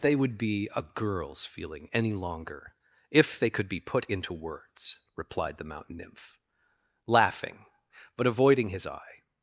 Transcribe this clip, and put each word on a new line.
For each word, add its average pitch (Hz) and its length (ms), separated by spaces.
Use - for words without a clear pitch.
'They 147 140
would 135 220
be 104 380
a - 60
girl's 87 640
feeling 78 480
any 113 180
longer 82 640
if - 300
they 117 100
could 98 200
be 90 100
put - 260
into 92 280
words,' - 680
replied 80 420
the 78 60
mountain 78 360
nymph, - 420
laughing, 107 600
but 123 120
avoiding 127 420
his 92 180
eye. - 360